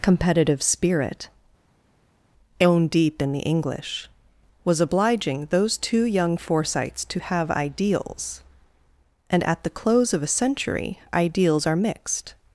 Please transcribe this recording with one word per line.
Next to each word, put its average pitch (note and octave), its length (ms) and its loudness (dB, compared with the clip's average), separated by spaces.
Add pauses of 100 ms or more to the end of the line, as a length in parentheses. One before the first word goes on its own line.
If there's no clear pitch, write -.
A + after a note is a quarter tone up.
Competitive E3 600 4
spirit, - 640 -2 (1300)
own E3+ 260 6
deep D#3 340 2
in C#3 120 0
the C#3+ 80 -4
English, D3 680 -4 (560)
was E3+ 160 2
obliging F3+ 680 0
those G3+ 300 0
two A3+ 280 0
young F3 320 0
Forsytes - 720 -2
to - 120 -6
have E3+ 300 -4
ideals; - 920 -4 (840)
and F3 160 2
at - 180 -2
the E3+ 80 -4
close A#3+ 420 2
of D#3 100 -2
a D3+ 40 -4
century - 720 -4 (140)
ideals E3+ 540 2
are D#3+ 100 2
mixed. - 580 -4 (200)